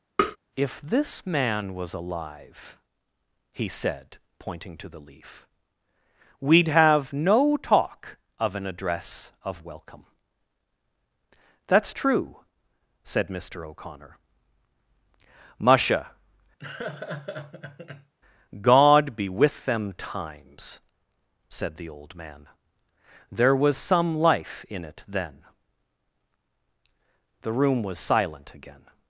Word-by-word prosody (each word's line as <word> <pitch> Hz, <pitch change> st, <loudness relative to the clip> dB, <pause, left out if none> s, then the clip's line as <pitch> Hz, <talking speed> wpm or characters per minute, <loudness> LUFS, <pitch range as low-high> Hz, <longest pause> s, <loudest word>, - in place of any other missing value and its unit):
"If 135 Hz, 0 st, -3 dB
this 245 Hz, -, -3 dB
man 115 Hz, -, -2 dB
was 90 Hz, -2 st, -8 dB
alive," 80 Hz, -4 st, -11 dB, 0.7 s
he -, -, -5 dB
said, -, -, -6 dB, 0.2 s
pointing 85 Hz, -1 st, -11 dB
to 100 Hz, -, -12 dB
the 80 Hz, -2 st, -16 dB
leaf, 70 Hz, -2 st, -21 dB, 0.9 s
"we'd 165 Hz, +4 st, +6 dB
have 155 Hz, -2 st, +5 dB
no 215 Hz, -, +3 dB
talk -, -, 0 dB, 0.2 s
of -, -, -2 dB
an 100 Hz, -1 st, -6 dB
address 85 Hz, -2 st, -6 dB
of -, -, -8 dB
welcome." -, -, -17 dB, 1.6 s
"That's -, -, +3 dB
true," -, -, -1 dB, 0.6 s
said -, -, -2 dB
Mister 90 Hz, -2 st, -8 dB
O'Connor. 75 Hz, -1 st, -16 dB, 1.4 s
"Musha, -, -, +4 dB, 2.5 s
God 140 Hz, +2 st, +7 dB
be 100 Hz, -3 st, -4 dB
with 140 Hz, +10 st, +1 dB
them 110 Hz, -6 st, -2 dB
times!" 80 Hz, -6 st, -11 dB, 0.7 s
said 80 Hz, -, -6 dB
the 85 Hz, -1 st, -11 dB
old 75 Hz, +4 st, -17 dB
man. 75 Hz, -3 st, -16 dB, 0.8 s
"There 130 Hz, +3 st, +4 dB
was 145 Hz, 0 st, +2 dB
some 170 Hz, -2 st, +1 dB
life 165 Hz, +1 st, +1 dB
in 90 Hz, -5 st, -8 dB
it 75 Hz, -, -17 dB
then." 90 Hz, -8 st, -7 dB, 2.0 s
The 110 Hz, -, -4 dB
room 135 Hz, 0 st, +1 dB
was 95 Hz, -3 st, -6 dB
silent 70 Hz, -2 st, -1 dB
again. -, -, -21 dB
100 Hz, 95 wpm, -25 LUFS, -, 2.5 s, God